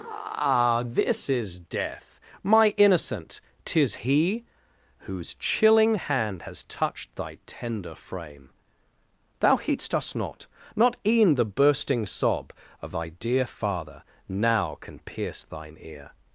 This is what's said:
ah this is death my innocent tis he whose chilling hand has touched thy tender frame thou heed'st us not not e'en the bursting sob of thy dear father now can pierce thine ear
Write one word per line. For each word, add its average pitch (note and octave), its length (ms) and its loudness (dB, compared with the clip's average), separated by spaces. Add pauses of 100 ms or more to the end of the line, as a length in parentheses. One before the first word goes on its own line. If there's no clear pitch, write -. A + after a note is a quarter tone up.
ah B2 800 0
this C3 460 0
is G#2+ 300 -2
death F2 600 -8 (220)
my A3 340 4
innocent F3+ 640 2 (260)
tis D3 320 2
he E3 480 0 (600)
whose F2+ 300 -6
chilling A3 600 4
hand A2 500 -2
has - 200 -10
touched - 540 -6
thy D#2+ 220 -6 (100)
tender G2+ 480 -6
frame D2 540 -10 (920)
thou - 160 4
heed'st - 400 -2
us - 180 -2
not G2 320 -4 (300)
not A#3 280 4
e'en G#3+ 300 6
the B2 120 2
bursting C3+ 600 2
sob F2 480 -2 (260)
of D#2+ 140 -8
thy E2 160 -2
dear A#2+ 380 0
father E2 560 -4 (260)
now G2 540 0
can D#2+ 180 -12
pierce - 440 -8
thine D#2 360 -12
ear D2+ 320 -14 (240)